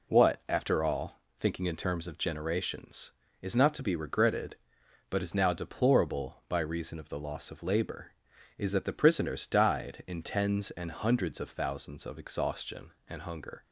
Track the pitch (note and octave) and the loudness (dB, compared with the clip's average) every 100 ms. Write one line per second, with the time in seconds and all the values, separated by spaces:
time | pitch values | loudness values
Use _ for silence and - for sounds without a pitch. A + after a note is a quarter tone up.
0 | _ A2+ G2 - - E2+ - E2+ D#2 C2+ | _ 6 6 4 -2 -2 2 2 2 0
1 | F2+ - _ _ G#2+ - F2+ E2 F#2+ F2 | -4 -10 _ _ -2 0 -2 0 -2 -2
2 | E2 D#2 F2 D2+ D#2 F2 - - - - | -4 -4 -4 -2 -2 -2 -2 -8 -10 -12
3 | - _ _ _ F#2+ A#2+ D3 D3 A#2 E2 | -12 _ _ _ -2 4 4 4 -2 0
4 | D2+ - A2+ F#2 D2+ - _ _ _ _ | -2 2 2 2 -6 -12 _ _ _ _
5 | _ F#2+ F2 G2 F#2 E2+ E2+ - B2+ C3 | _ -2 0 2 2 2 -6 2 6 6
6 | E2 D2 C2+ - _ F2 D#2+ E2 D#2+ D#2+ | 4 -2 -4 -10 _ -2 0 -2 -4 -6
7 | D2+ D2 D2 D2 - - - G#2 - - | -8 -6 -6 -6 -8 -6 2 2 2 -6
8 | - _ _ - - - G2 F#2+ - - | -12 _ _ -20 -20 -4 0 0 0 2
9 | D3+ E3 D#2+ C2+ - G#2 G#2+ C#2+ A1+ - | 2 4 -2 -4 0 4 4 2 -6 -12
10 | - F2 - G2+ G2+ G2+ G2+ - E2+ D#2+ | -8 -8 -2 0 2 0 -2 -6 -8 -2
11 | A2 B2 E2+ - D2+ - C#2+ C#2 - C#2+ | 2 2 0 -4 -8 -4 -4 -2 -6 -8
12 | - C#2+ - - D2 - - F2 - _ | -8 -8 -6 -2 -2 -2 -8 -10 -14 _
13 | _ E2 F2 E2 - - _ | _ -10 -8 -8 -10 -14 _